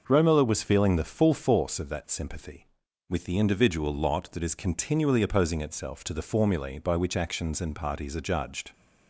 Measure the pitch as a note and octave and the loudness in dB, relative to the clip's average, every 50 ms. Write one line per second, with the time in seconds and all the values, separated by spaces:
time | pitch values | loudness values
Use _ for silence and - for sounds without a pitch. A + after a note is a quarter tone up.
0 | _ - C3 D3+ D#3+ E3 D#3 D3 C3+ A2 G#2+ - - - G#2 G2+ G#2 G2 F2+ D#2+ | _ 4 4 6 6 6 6 6 6 4 2 0 2 2 4 6 6 4 4 2
1 | D2 - - - D#3+ D#3+ D3 - - - A#2+ F#2 C#2+ C2 - - D#2+ C#2 D2+ C#2+ | 0 -4 0 2 2 2 2 2 2 2 2 2 2 -2 -6 -8 -6 -8 -8 -10
2 | - - - - D2+ D2 - D2+ - D#2 C#2+ D2 _ _ _ _ _ _ _ _ | -8 -10 -8 -6 -6 -8 -8 -10 -12 -14 -18 -18 _ _ _ _ _ _ _ _
3 | _ _ F#2 E2+ - - F2 G2+ G#2+ G2+ G2+ F#2 B2 A2 D#2+ E2 D2+ D2 D2 C#2+ | _ _ -4 -4 -2 -2 0 2 2 2 4 2 2 2 2 0 -2 -2 -2 0
4 | D#2 D2 D2 F2 - - - E2 E2 E2+ - - - F#2+ E2 - - - D3+ D#3 | 0 0 0 -2 -6 -8 -8 -6 -6 -6 -6 -4 -4 -4 -4 -4 -4 -2 -2 0
5 | D#3 C#3+ C3 A#2 G#2 - - G2+ F2+ D#2+ E2+ D#2 D2+ D2 - - - C2+ C2+ - | 2 0 2 0 0 2 2 2 2 2 0 -4 -6 -6 -8 -10 -10 -10 -12 -10
6 | - - E2 D2+ - - - G#2+ A2 G#2 F#2 D2+ C2+ C2+ C2+ D2+ - F2+ E2+ E2+ | -10 -8 -8 -8 -6 -2 0 0 2 2 0 -2 -4 -8 -10 -6 -2 -2 0 0
7 | F2+ F2+ - G2 E2+ - - - F2 E2 D#2 - F2+ D#2+ D2 - D#2 D2 C#2+ C#2 | 0 -2 -2 -2 -4 -4 -4 -6 -4 -4 -4 -4 -4 -6 -6 -6 -6 -6 -6 -6
8 | C#2+ C#2 D2 E2 C#2+ - F2+ D#2+ C2 B1+ C2 - - - _ _ _ _ _ _ | -8 -8 -8 -6 -4 -4 -4 -4 -4 -6 -10 -14 -14 -14 _ _ _ _ _ _
9 | _ | _